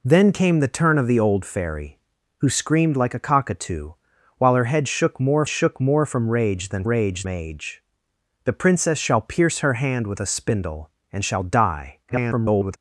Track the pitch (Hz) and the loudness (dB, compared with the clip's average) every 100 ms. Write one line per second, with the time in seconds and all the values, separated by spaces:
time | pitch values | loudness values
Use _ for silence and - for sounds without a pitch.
0 | 127 170 202 - 185 165 135 - 165 151 | 6 6 6 4 2 2 0 2 2 4
1 | 120 120 107 101 - 104 85 76 76 _ | 4 4 4 2 -2 -6 -4 -6 -10 _
2 | _ _ _ _ 139 - - 156 160 135 | _ _ _ _ -2 0 0 0 2 0
3 | 123 127 - 143 - 98 - 82 76 - | -2 -4 0 0 0 -8 -6 -8 -8 -16
4 | _ _ _ _ 127 127 120 156 135 - | _ _ _ _ 2 2 2 0 -2 -2
5 | 165 - 131 151 147 - 165 - 131 147 | -2 0 0 0 0 0 -2 0 0 2
6 | 147 131 113 117 110 95 92 101 98 117 | 0 -2 0 0 0 -2 -6 -4 -2 0
7 | 104 90 95 90 80 76 - - _ _ | 0 -2 -6 -8 -8 -12 -14 -18 _ _
8 | _ _ _ _ - - 185 180 170 156 | _ _ _ _ -6 0 2 2 0 -2
9 | - 117 - - 170 - 147 117 139 127 | 0 0 0 0 0 2 -2 0 -2 -2
10 | 104 101 101 - - 107 85 78 78 _ | -4 -4 -6 -4 -2 -2 -2 -8 -14 _
11 | _ 98 - 98 92 120 104 76 67 - | _ -8 -4 -4 0 2 2 -2 -12 -20
12 | _ 123 120 117 110 104 98 - | _ -4 -2 0 2 2 0 -4